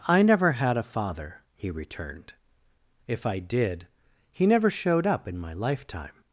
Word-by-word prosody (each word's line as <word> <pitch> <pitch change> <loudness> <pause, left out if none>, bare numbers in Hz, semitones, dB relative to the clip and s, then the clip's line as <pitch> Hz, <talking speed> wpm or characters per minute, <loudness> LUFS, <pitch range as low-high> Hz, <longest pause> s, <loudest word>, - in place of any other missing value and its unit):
"I 175 +3 +7
never 205 -6 +6
had 125 -2 0
a 115 - -1
father," 90 -10 -7 0.2
he 95 - -7
returned. 80 -2 -11 0.7
"If - - -5
I 95 - -2
did, 90 -2 -2 0.4
he 185 - +1
never 220 -1 +5
showed 175 -1 +1
up 200 - 0
in 90 -1 -8
my 85 -2 -10
lifetime. 130 - -6
120 Hz, 160 wpm, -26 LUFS, -, 0.7 s, I